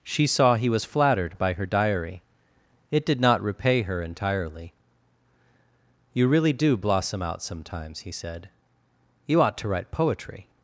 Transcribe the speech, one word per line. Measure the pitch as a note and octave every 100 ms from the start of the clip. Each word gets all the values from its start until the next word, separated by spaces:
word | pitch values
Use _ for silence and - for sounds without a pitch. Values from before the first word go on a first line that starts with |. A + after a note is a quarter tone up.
She | - - D3
saw | - B2+
he | A#2 A#2+
was | A2+
flattered | - D3 C#3+ A2 E2+ -
by | F#2+
her | F2+
diary. | F#2+ G2+ G#2+ F#2+ E2 F2+ _ _ _ _ _ _ _
It | D3+
did | D3+ C3
not | B2 G#2+
repay | G2+ F#2+ B2+ B2+
her | F#2+ F2+
entirely. | E2+ E2+ G2 G2 E2 D#2+ E2 _ _ _ _ _ _ _ _ _ _ _ _ _ _
"You | B2 B2+
really | D#3 D#3+
do | C3 D3+ A2+
blossom | G2+ F#2+ - G2
out | F2 F2
sometimes," | - E2 D2+ E2+ D#2 D#2+
he | F2+
said. | - E2+ E2+ - _ _ _ _ _ _ _ -
"You | D#3+
ought | C3 -
to | G#2+
write | F#2 G2
poetry." | - D#3+ G#2 - - - _